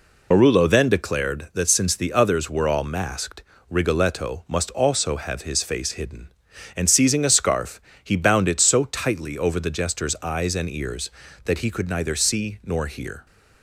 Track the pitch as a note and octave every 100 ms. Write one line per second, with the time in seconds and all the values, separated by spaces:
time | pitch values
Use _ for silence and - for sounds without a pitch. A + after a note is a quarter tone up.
0 | _ _ _ F#2 C3+ G2+ E2+ A2+ C3+ G2
1 | - D2 C2+ D2 E2 - F2 - F#2 -
2 | F2 G#2+ A2 E2+ D#2 D#2 D#2 D2 C#2+ E2+
3 | D#2 C#2 - - _ - _ E2+ E2+ D#2+
4 | F#2 - B1 D2 - F2 - - C3+ C#3
5 | - C#2+ - C2 - C2 - C2 C2 -
6 | C#2+ B1 A#1+ _ _ - - - F2 -
7 | C3 D3 C#3+ - - B1+ B1+ - - -
8 | - F#2+ G2+ G#2+ F2+ E2 - B2 C#3 -
9 | C3+ F#2 D#2 C#2+ E2+ E2+ E2 D#2 F2 -
10 | D2+ - E2 D#2+ F2 F2+ E2 D2 C2 A#1+
11 | - - - - - F2 A2+ - F2+ F2
12 | D#2+ D2+ - G#2+ G#2+ G#2 - E2 D2 -
13 | A#1+ - _ _ _ _